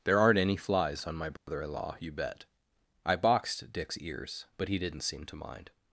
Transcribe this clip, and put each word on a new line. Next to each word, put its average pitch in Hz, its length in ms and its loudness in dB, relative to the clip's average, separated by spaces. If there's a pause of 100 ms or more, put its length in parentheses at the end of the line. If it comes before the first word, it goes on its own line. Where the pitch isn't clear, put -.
There 98 160 4
aren't 107 200 8
any 95 180 4
flies 87 480 0
on 82 100 -4
my 80 140 -4
brother 73 320 -6
in 76 100 -6
law, 76 280 -6
you 82 120 -8
bet!" 73 340 -6 (600)
I 90 100 2
boxed 110 580 2
Dick's - 240 -6
ears, - 480 -8 (120)
but 95 120 -2
he 98 100 0
didn't 85 220 -4
seem 73 240 -6
to - 120 -12
mind. 73 340 -12 (220)